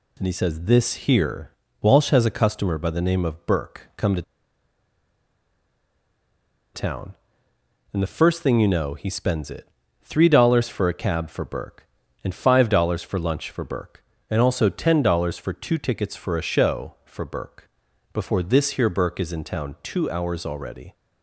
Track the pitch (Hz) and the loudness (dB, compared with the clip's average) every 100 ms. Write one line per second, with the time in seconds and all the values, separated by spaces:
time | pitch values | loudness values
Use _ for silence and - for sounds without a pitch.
0 | _ _ 95 90 90 80 87 120 - - | _ _ -4 -2 -2 -2 4 4 4 -6
1 | - 120 73 52 - _ _ _ 107 135 | 2 2 2 -4 -14 _ _ _ 4 4
2 | - 135 113 - 107 - 98 78 82 82 | 6 2 2 0 0 0 -2 0 -2 0
3 | 90 92 87 80 - 92 - - - - | 0 0 0 -4 -2 -2 -2 -20 -20 -4
4 | 104 92 - _ _ _ _ _ _ _ | 0 0 -4 _ _ _ _ _ _ _
5 | _ _ _ _ _ _ _ _ _ _ | _ _ _ _ _ _ _ _ _ _
6 | _ _ _ _ _ _ _ - 92 64 | _ _ _ _ _ _ _ -6 -6 -6
7 | 92 - _ _ _ _ _ _ _ 101 | -10 -18 _ _ _ _ _ _ _ -4
8 | 98 - 165 165 139 117 104 87 71 73 | -4 2 2 2 2 4 4 2 -2 -6
9 | 98 - - 80 73 67 _ _ _ _ | -8 -4 -4 -4 -6 -12 _ _ _ _
10 | _ 151 165 143 120 123 117 - 90 - | _ 2 6 6 6 4 0 -2 -2 0
11 | 107 82 80 - 78 67 52 _ _ _ | -2 -2 -4 -8 -8 -8 -10 _ _ _
12 | _ _ 95 - 131 127 117 98 85 87 | _ _ -8 0 2 4 4 4 2 -2
13 | - 92 82 78 - - 76 62 - _ | -4 -4 -2 -4 -8 -10 -8 -8 -10 _
14 | _ _ _ 110 123 - 104 - 165 160 | _ _ _ 2 2 2 0 0 0 2
15 | 113 85 87 - - 90 - 160 - 104 | 2 2 0 -4 -8 -8 -4 -4 -2 -4
16 | 101 - - 82 - - 104 64 69 _ | -6 -6 -4 -4 -2 0 0 -2 -8 _
17 | _ - 78 67 - - _ _ _ _ | _ -12 -10 -10 -12 -18 _ _ _ _
18 | _ 107 - 101 87 131 143 - 113 90 | _ -8 -2 -2 2 2 2 0 0 2
19 | 90 - 82 82 78 82 73 69 - 180 | -2 -2 -6 -6 -6 -6 -6 -10 -8 -4
20 | 160 85 87 85 - 73 65 57 85 _ | -4 -4 -4 -6 -6 -8 -10 -12 -18 _
21 | _ _ | _ _